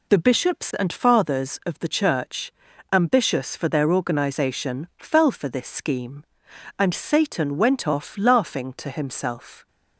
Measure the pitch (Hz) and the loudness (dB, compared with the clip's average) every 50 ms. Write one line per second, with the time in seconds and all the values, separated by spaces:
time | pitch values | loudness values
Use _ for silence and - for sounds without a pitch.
0 | _ _ 208 175 170 254 233 - - 359 349 _ - - - - 202 175 - - | _ _ 2 4 6 4 2 4 2 -2 -2 _ -8 -10 -6 -4 -4 -4 -4 2
1 | - 247 240 226 175 - 139 131 135 131 - - _ 175 151 _ - 156 - - | 4 4 6 6 4 2 -2 -2 -4 -6 -8 -8 _ -8 -6 _ -6 -6 -4 0
2 | 202 180 139 127 127 _ - - - - _ _ _ _ _ - - _ - 185 | 0 2 2 0 -4 _ -10 -12 -12 -12 _ _ _ _ _ -20 -6 _ 2 2
3 | 175 160 - 262 226 - - 139 131 - - - - 156 143 151 147 156 175 185 | 4 4 4 2 4 2 0 -2 -2 -4 -6 -4 -2 0 2 2 2 4 2 0
4 | 175 - 156 147 143 139 135 - 143 131 135 - - 135 123 131 160 - _ _ | 0 0 0 0 0 -2 0 -2 -2 -2 -2 -4 -6 -6 -6 -6 -8 -12 _ _
5 | - - - 311 320 277 185 - - 135 123 131 - - - - _ - 135 127 | -8 2 4 4 4 4 2 -2 -6 -4 -4 -6 -8 -8 -14 -6 _ -2 -2 -2
6 | 123 120 139 143 - _ _ _ _ _ - - - - - - 202 185 170 - | -4 -8 -12 -16 -18 _ _ _ _ _ -20 -20 -20 -20 -2 0 0 0 0 -4
7 | - - - 311 311 - - - 156 143 143 147 202 254 269 - - 156 147 143 | -2 0 2 2 2 2 0 -4 -2 -2 0 2 2 2 2 0 0 -2 -2 -2
8 | - - - 202 196 240 254 233 175 - - 143 123 131 127 - - 147 - 156 | -4 -10 -8 0 2 4 4 4 2 -2 -6 -8 -8 -8 -12 -10 -10 -8 -6 -6
9 | 143 135 - - - 123 120 113 - - - - _ _ _ _ _ _ _ | -6 -6 -6 -6 -6 -6 -6 -6 -14 -20 -20 -20 _ _ _ _ _ _ _